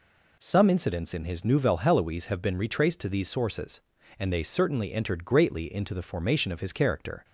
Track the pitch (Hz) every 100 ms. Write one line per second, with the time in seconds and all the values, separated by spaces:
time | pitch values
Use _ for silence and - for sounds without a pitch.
0 | _ _ _ _ - 175 208 180 - 85
1 | 82 85 80 85 107 143 127 85 135 156
2 | 82 85 - 92 98 90 110 - 156 -
3 | 101 98 92 - 113 - - - _ _
4 | _ - 98 87 80 - 180 127 95 107
5 | 110 87 85 135 170 82 82 101 101 90
6 | - 87 90 151 - 82 95 - 135 73
7 | - - _